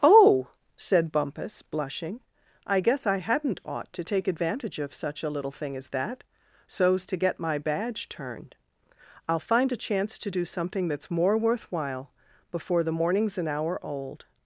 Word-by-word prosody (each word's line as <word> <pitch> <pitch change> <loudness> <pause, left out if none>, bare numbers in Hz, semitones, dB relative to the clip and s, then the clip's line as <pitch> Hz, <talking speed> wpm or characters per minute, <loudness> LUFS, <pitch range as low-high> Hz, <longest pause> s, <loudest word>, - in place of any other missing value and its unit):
"Oh!" 405 +4 +10 0.3
said 165 -4 +3
Bumpus, 150 +7 -2
blushing, 160 - -5 0.4
"I 195 -1 +3
guess 235 +8 +2
I 195 -1 +3
hadn't 230 +5 0
ought - - -7
to 180 -2 -5
take 195 +2 -1
advantage 180 - -1
of 140 -3 -4
such 150 -1 -5
a 155 - -1
little 140 -2 -4
thing 140 -1 -6
as 130 0 -8
that, 210 - -3 0.4
so's 185 0 +3
to 185 -1 -2
get 185 +1 +1
my 160 -3 -1
badge 205 +11 -2
turned. - - -9 0.7
I'll 165 - +3
find 235 +10 +3
a 250 - -1
chance 205 0 -1
to 205 - -5
do 180 -1 0
something 180 +2 -2
that's 150 +3 -4
more 180 +5 +4
worth 230 +1 0
while, 140 -5 -4 0.4
before 170 0 +1
the 160 - -1
morning's 185 +6 +1
an 170 -3 -1
hour 155 +4 -1
old. 135 -2 -7
180 Hz, 175 wpm, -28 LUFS, 155-210 Hz, 0.7 s, Oh